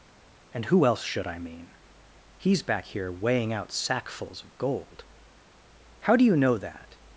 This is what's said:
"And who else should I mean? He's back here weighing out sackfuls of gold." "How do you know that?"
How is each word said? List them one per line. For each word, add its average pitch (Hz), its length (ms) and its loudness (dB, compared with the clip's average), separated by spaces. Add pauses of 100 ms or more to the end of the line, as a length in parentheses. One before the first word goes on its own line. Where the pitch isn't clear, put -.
(540)
"And 117 120 -6
who 175 200 6
else 113 180 2
should - 240 -6
I 85 120 -10
mean? 85 340 -14 (640)
He's 190 240 2
back 104 240 -4
here 92 260 -6
weighing 113 400 0
out 104 180 -6
sackfuls - 720 -6
of - 160 -20
gold." 123 460 -6 (1000)
"How 226 140 4
do 247 80 4
you 202 140 6
know 131 180 4
that?" - 400 -12 (200)